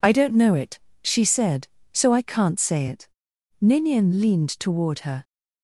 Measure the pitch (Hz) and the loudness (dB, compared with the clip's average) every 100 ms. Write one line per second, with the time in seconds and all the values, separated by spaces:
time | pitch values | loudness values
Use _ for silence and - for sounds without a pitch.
0 | 202 226 277 226 233 160 131 - - _ | 2 2 2 2 2 2 -4 -14 -20 _
1 | - - 208 - 208 135 - _ - - | -6 -2 0 0 -2 -2 -6 _ -10 0
2 | 254 240 240 - 185 175 - 156 131 139 | 2 2 -2 -2 0 -2 -4 -4 -4 -8
3 | - _ _ _ _ _ 208 285 311 247 | -18 _ _ _ _ _ 2 2 2 2
4 | 190 185 220 180 151 - 190 170 165 147 | 2 2 0 0 -2 -4 -4 -2 -2 -4
5 | 143 135 - _ _ _ | -8 -10 -12 _ _ _